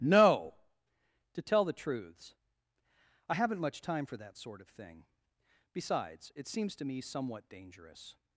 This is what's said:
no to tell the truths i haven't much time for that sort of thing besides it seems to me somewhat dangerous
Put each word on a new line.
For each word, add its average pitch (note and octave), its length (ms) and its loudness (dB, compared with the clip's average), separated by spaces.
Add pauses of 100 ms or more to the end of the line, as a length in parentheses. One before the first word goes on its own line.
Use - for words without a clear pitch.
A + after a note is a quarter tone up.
no D#3 520 8 (760)
to - 100 -6
tell G#3+ 200 4
the E3+ 100 0
truths G2+ 600 -8 (960)
i D#3+ 80 0
haven't A3 260 0
much D3+ 220 -4
time D#3 240 -2
for C3 120 -10
that G#2 200 -16
sort G#2 240 -12
of - 80 -20
thing E2 360 -16 (680)
besides A2+ 640 -4
it C3+ 120 -12
seems G#3+ 280 -4
to D3+ 100 -6
me C3 160 -4
somewhat B2 480 -8
dangerous F2+ 680 -18 (220)